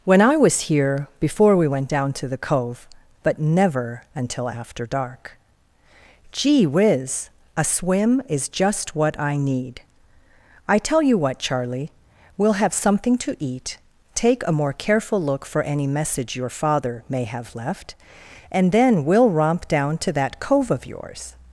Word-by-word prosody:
"When 190 +1 +7
I 275 +8 +7
was 275 -7 +5
here 140 -3 0
before 200 +6 +5
we 170 -4 +3
went 135 -2 -3
down 140 -2 -1
to 140 - -7
the 130 - -5
cove, 125 -4 -3 0.3
but - - 0
never 155 -7 0
until 125 0 -5
after 120 0 -10
dark." 130 +1 -7 1.0
"Gee 275 -5 +4
whiz! 155 -5 +1 0.3
A 160 - +1
swim 205 - +2
is 145 -3 -1
just 190 +6 -1
what 155 0 0
I 145 -1 -1
need. 130 -3 -3 0.9
I 200 +1 +5
tell 315 +9 +2
you 260 -6 +4
what, 135 -8 -1
Charlie! 130 +3 -4 0.5
We'll 210 +1 +2
have 190 -5 +2
something 205 +4 +2
to 280 +3 -5
eat, 130 -3 -7 0.4
take 245 +2 +2
a 170 - +1
more 150 -2 0
careful 210 +5 0
look 140 -3 -3
for 150 - -2
any 145 -1 -3
message 140 -4 -3
your 125 -1 -5
father 130 -4 -2
may 130 -2 -3
have 120 0 -10
left 115 0 -9 0.6
and 185 0 +3
then 225 - +5
we'll 220 - +5
romp 160 -1 0
down 150 -1 0
to 185 +3 -3
that 135 -3 -2
cove 275 -2 +1
of 130 -6 -2
yours." 65 -1 -13
150 Hz, 160 wpm, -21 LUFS, 130-200 Hz, 1.0 s, When